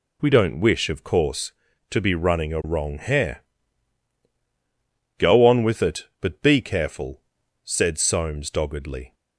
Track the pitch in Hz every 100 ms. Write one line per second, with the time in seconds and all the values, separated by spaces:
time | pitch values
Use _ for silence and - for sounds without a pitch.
0 | _ _ 147 131 90 64 110 90 - 78
1 | - 92 73 67 - _ _ _ _ 117
2 | 98 87 87 85 78 80 78 80 73 71
3 | - 139 85 - _ _ _ _ _ _
4 | _ _ _ _ _ _ _ _ _ _
5 | _ _ 85 113 120 123 113 113 87 -
6 | - _ 92 - 147 143 - 92 73 -
7 | 67 67 _ _ _ _ - - 90 82
8 | - 90 80 76 71 82 73 73 69 65
9 | 64 _ _